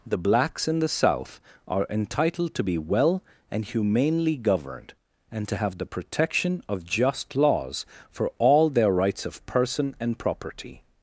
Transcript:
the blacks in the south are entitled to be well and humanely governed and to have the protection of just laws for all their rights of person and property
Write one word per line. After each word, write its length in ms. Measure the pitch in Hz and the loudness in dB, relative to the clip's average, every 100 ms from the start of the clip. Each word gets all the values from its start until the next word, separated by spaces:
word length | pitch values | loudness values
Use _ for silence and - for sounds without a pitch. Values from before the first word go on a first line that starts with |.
the 120 | - 101 | -2 -2
blacks 500 | 92 117 156 - - | 2 2 2 -2 -2
in 120 | 160 | 0
the 100 | 160 | -2
south 500 | - 107 67 65 - - - - | 2 2 2 -6 -14 -20 -20 -4
are 180 | 98 - | -2 0
entitled 680 | 107 104 - 165 170 175 | -2 -2 0 0 0 -4
to 80 | - | -2
be 160 | 95 82 | -2 -2
well 440 | 78 101 147 185 _ _ _ | 0 2 2 0 _ _ _
and 140 | 110 | -6
humanely 720 | - 113 104 110 147 165 165 147 | -2 0 2 2 2 2 0 0
governed 560 | 110 92 67 64 55 - _ _ _ | 0 0 -2 -12 -16 -20 _ _ _
and 200 | 110 104 | -6 -4
to 80 | |
have 240 | 98 104 92 | -2 -2 -2
the 80 | 92 | -6
protection 760 | - - - 160 - 180 180 - | -6 -6 -2 0 0 -2 -4 -4
of 180 | 98 | -6
just 520 | 85 107 127 - - 131 | -4 0 0 0 -6 2
laws 500 | 147 90 65 - - - - | 2 2 -2 -10 -12 -20 -20
for 220 | - 107 _ | -4 -4 _
all 300 | 120 147 160 | 4 6 4
their 200 | 127 107 | 4 4
rights 340 | 92 95 - | 4 2 0
of 220 | 87 - - | -8 -10 -2
person 500 | 123 123 - 139 - | 0 0 0 -4 -2
and 180 | 120 113 | -4 -2
property 680 | - 87 95 - - 131 _ _ | -2 -2 -8 -10 -16 -16 _ _